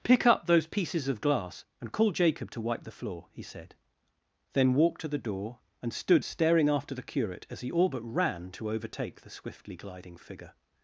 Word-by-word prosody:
"Pick 250 0 +5
up 235 -5 +6
those 170 -2 +5
pieces 165 -4 -3
of 130 -6 -2
glass, 125 -12 -1
and - - -9
call 220 -1 +3
Jacob 165 -3 +1
to 115 - -7
wipe 115 +1 -3
the - - -10
floor," - - -9
he - - -12
said - - -14 0.8
then 130 -1 +4
walked 160 +6 +3
to 160 - -5
the 145 -1 -3
door, 110 0 -6 0.2
and 120 -1 -4
stood 175 -4 +3
staring 160 -2 +3
after 145 -1 -1
the 130 - -7
curate 110 -11 -4
as - - -9
he 125 - -5
all 175 +2 +3
but 130 -4 -6
ran 90 -6 -2
to 110 +3 -6
overtake 110 0 -6
the - - -19
swiftly - - -11
gliding 90 -3 -13
figure. - - -15
135 Hz, 205 wpm, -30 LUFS, 110-165 Hz, 0.8 s, up